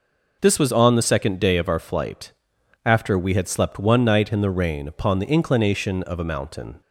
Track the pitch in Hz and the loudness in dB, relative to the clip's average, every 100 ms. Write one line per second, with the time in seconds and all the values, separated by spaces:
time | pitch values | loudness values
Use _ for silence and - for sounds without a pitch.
0 | _ _ _ _ 196 - 139 113 120 120 | _ _ _ _ 0 2 0 4 4 4
1 | - 113 113 92 101 87 85 82 - 85 | 2 0 0 0 2 2 0 -4 -2 -6
2 | 60 - - _ _ _ _ _ 117 113 | -6 -10 -20 _ _ _ _ _ 0 2
3 | - 95 92 95 87 - 90 - 101 120 | 2 -2 0 -2 -2 -2 -4 0 2 2
4 | 120 107 104 107 101 90 85 73 71 - | 4 2 0 0 0 0 -2 -4 -8 -4
5 | 107 92 98 156 165 123 104 98 - 92 | -2 -2 0 -2 0 0 2 0 -4 -6
6 | - 85 85 73 71 - 57 71 _ | -6 -6 -4 -6 -8 -12 -14 -16 _